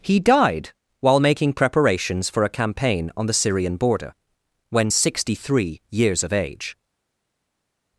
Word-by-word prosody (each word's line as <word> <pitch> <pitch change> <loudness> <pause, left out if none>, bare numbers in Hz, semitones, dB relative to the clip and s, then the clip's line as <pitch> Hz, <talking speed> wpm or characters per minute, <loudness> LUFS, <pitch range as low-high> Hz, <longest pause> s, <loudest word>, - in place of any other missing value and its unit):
He 195 +1 +2
died, 200 - +3 0.3
while 135 +1 +4
making 145 0 +2
preparations 95 - +1
for 110 - -1
a 105 - 0
campaign 105 -6 -3
on 110 +1 -4
the 110 -1 +1
Syrian 95 -5 -1
border, 120 +4 -2 0.6
when 110 -2 +1
sixty 115 -4 +1
three 100 - -3
years 105 -5 +1
of - - -8
age. 100 -2 -5
110 Hz, 135 wpm, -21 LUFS, 95-140 Hz, 0.6 s, while